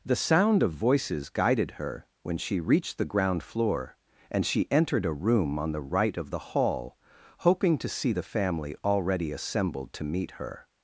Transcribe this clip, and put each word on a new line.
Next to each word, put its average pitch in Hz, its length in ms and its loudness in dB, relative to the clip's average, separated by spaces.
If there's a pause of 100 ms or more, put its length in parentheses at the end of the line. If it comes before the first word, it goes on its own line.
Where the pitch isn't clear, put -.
The 127 120 0
sound 190 480 4
of 95 80 2
voices 82 580 0
guided 104 480 0
her 69 300 -8 (160)
when 85 160 -2
she 95 200 -2
reached 117 380 0
the - 80 0
ground 95 380 0
floor, 90 540 -2 (340)
and 98 120 2
she - 280 0
entered 139 340 2
a 82 80 0
room 76 460 2
on 78 140 -2
the 76 80 -2
right 90 360 0
of 76 140 -6
the - 220 -8
hall, 78 440 0 (440)
hoping 175 360 4
to 117 120 -4
see - 220 -2
the 90 140 0
family 82 600 -2
already 92 480 0
assembled 71 580 -4
to - 140 -8
meet 85 340 -2
her. - 300 -10 (140)